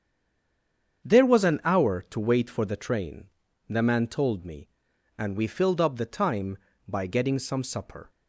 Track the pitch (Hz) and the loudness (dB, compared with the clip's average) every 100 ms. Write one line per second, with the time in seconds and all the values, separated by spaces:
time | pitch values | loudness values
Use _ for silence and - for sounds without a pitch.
0 | _ _ _ _ _ _ _ _ _ _ | _ _ _ _ _ _ _ _ _ _
1 | 131 220 262 240 190 147 160 190 123 90 | 4 6 8 4 4 2 2 2 2 0
2 | - 117 107 123 117 - 101 104 - 117 | -6 -4 2 2 0 -4 -4 -4 -4 -4
3 | 82 73 98 _ _ _ _ 113 117 120 | -4 -12 -20 _ _ _ _ 0 2 0
4 | 117 - 135 101 87 76 - _ _ _ | -2 -2 -2 -2 -8 -14 -18 _ _ _
5 | _ - 107 98 113 - 185 170 165 120 | _ -8 -6 -2 -4 0 0 2 0 0
6 | 113 - 196 107 98 98 _ _ - 98 | -8 -2 -2 0 -4 -8 _ _ -8 -6
7 | 95 120 131 135 - 135 127 107 - - | -2 -2 0 -2 -4 -6 -4 -8 -10 -18
8 | - _ | -20 _